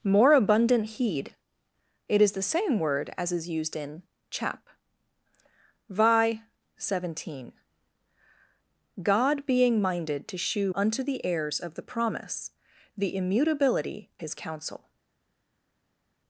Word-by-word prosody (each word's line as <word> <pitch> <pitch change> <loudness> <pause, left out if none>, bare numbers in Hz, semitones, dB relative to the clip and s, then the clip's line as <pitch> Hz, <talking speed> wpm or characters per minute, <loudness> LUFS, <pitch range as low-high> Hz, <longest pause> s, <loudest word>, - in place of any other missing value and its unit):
More 210 +9 +7
abundant 220 -2 +4
heed: 190 - -2 0.7
it 210 0 +6
is 205 - +5
the 195 - -5
same 285 - +1
word 145 -2 -1
as 175 0 -1
is 170 -1 -3
used 160 -2 -3
in 150 +2 -7 0.3
chap. - - -4 1.2
vi. 225 +2 +4 0.3
Seventeen." 165 -8 -5 1.5
God 265 - +2
being 250 -4 +4
minded 170 -7 -2
to 185 - -7
shew 195 +1 0
unto 215 +6 +1
the 265 0 -4
heirs 155 -4 -1
of 170 -2 -9
the - - -9
promise, 230 -1 -4 0.4
the 200 -2 -2
immutability 240 +3 +1
His 155 -2 -6
counsel." 160 -1 -9
200 Hz, 110 wpm, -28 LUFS, 170-230 Hz, 1.5 s, More